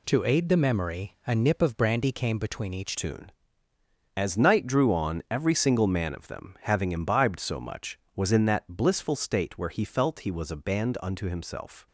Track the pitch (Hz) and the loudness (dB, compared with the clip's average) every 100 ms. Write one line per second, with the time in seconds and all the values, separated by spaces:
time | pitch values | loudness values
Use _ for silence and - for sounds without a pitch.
0 | - 135 101 147 175 180 139 110 87 85 | 2 2 4 2 4 2 4 2 0 -4
1 | 101 _ - 113 123 - 160 113 113 117 | -8 _ -2 2 2 2 0 2 2 2
2 | 135 - 123 110 107 - 101 92 92 - | 0 0 -2 -2 -4 -4 -6 -6 -6 -6
3 | 82 - - _ _ _ _ _ _ _ | -6 -8 -14 _ _ _ _ _ _ _
4 | _ - 98 92 156 214 123 135 131 85 | _ -4 -2 4 4 4 2 2 4 4
5 | 78 82 - 131 160 160 139 120 104 90 | 0 -4 -4 -2 0 2 2 4 4 2
6 | 80 69 - 50 92 - - 104 92 85 | 0 -6 -12 -14 -14 -12 -2 0 0 -2
7 | 82 113 127 87 - 71 60 - - - | 0 2 2 0 -8 -8 -8 -12 -14 -16
8 | _ - 95 110 107 107 - 90 139 196 | _ -4 2 4 4 0 -4 0 0 0
9 | - 143 - 104 80 - 87 - 107 - | -4 -4 -2 -2 -2 -4 -6 -4 -4 0
10 | 143 - 101 85 78 76 92 101 117 123 | -2 -2 -6 -4 -6 -6 -4 -2 -2 -4
11 | 95 95 95 87 - - - - _ | -6 -4 -4 -6 -6 -10 -12 -18 _